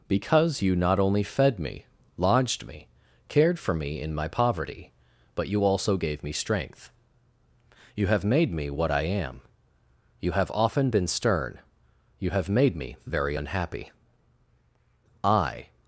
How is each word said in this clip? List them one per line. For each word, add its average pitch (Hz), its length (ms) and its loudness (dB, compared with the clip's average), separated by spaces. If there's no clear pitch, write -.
"Because 156 540 2
you 92 140 2
not 90 240 4
only 98 240 2
fed 135 360 2
me, 58 260 -8
lodged 113 480 2
me, - 220 -16
cared 165 320 4
for - 140 -2
me 73 280 -2
in 78 120 -4
my 76 140 -2
poverty, 82 640 -2
but - 120 -2
you 101 160 0
also 98 340 2
gave 78 260 -4
me 73 80 -6
strength. - 600 -6
You 101 120 0
have 95 160 0
made 117 300 2
me 76 160 -4
what 76 220 -2
I 73 120 0
am; 80 380 -4
you 90 140 0
have 95 180 0
often 120 380 2
been 95 180 2
stern, 82 520 -2
you 92 100 -2
have 87 200 -2
made 110 260 2
me 65 300 -8
very 73 300 -2
unhappy" 73 580 -6
"I?" 85 460 0